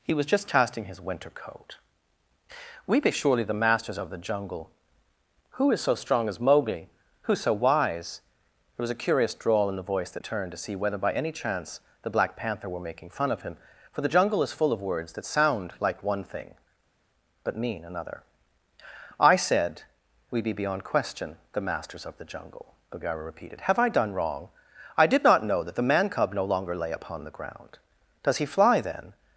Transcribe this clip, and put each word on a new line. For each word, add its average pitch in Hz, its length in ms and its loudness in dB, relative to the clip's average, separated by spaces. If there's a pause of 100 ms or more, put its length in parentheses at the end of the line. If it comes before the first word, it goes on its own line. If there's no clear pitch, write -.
(He 165 100 0
was 143 120 2
just 196 220 2
casting 117 380 2
his 92 160 -14
winter 87 280 -6
coat.) - 480 -16 (1080)
"We 226 120 4
be 214 120 4
surely 123 320 2
the 107 180 -2
Masters 113 380 2
of 92 100 -6
the 92 80 -8
Jungle! 90 540 -8 (800)
Who 285 180 2
is 208 100 2
so 135 140 2
strong - 340 0
as - 120 -6
Mowgli? 123 500 4 (340)
Who 214 120 2
so - 180 0
wise?" 110 680 0 (540)
There 123 80 -4
was 117 60 -2
a 120 160 -4
curious 135 300 2
drawl 104 340 2
in 98 60 -2
the 95 160 -6
voice 92 180 0
that - 140 -10
turn 98 320 -6
to 87 60 -10
see 101 200 -8
whether 101 220 -2
by 101 140 0
any 151 200 -2
chance 92 480 -6 (220)
the 107 80 -4
Black 98 260 2
Panther 104 320 -6
were 90 100 -6
making 87 300 -10
fun 139 220 -2
of 107 100 -2
him, 85 160 -8 (340)
for 139 120 -6
the 143 120 -2
Jungle 190 280 4
is - 100 -2
full 156 180 2
of 101 120 -2
words 85 300 -4
that - 120 -10
sound 131 560 0
like 95 220 0
one 98 220 -2
thing, - 280 -12 (920)
but - 120 -4
mean 110 280 -6
another. 85 400 -10 (960)
"I 165 160 8
said 87 480 0 (480)
we 120 100 0
be 107 120 -2
beyond 98 320 -4
question 87 520 -4 (140)
the 101 100 -2
Masters 82 420 -6
of 82 140 -12
the 85 80 -14
Jungle," - 480 -14 (160)
Bagheera 82 320 -6
repeated. 80 380 -12
"Have 196 180 2
I 240 120 2
done 110 260 2
wrong? 80 340 -2 (480)
I 160 80 8
did 262 160 2
not 202 220 8
know 98 180 2
that 85 140 -6
the 123 120 2
Man 175 220 4
cub 101 240 0
no 98 120 0
longer 92 300 0
lay 82 140 -4
upon 76 360 -8
the 76 100 -14
ground. - 420 -14 (460)
Does - 140 2
he 151 80 0
fly, 202 340 6
then?" 98 340 -8 (240)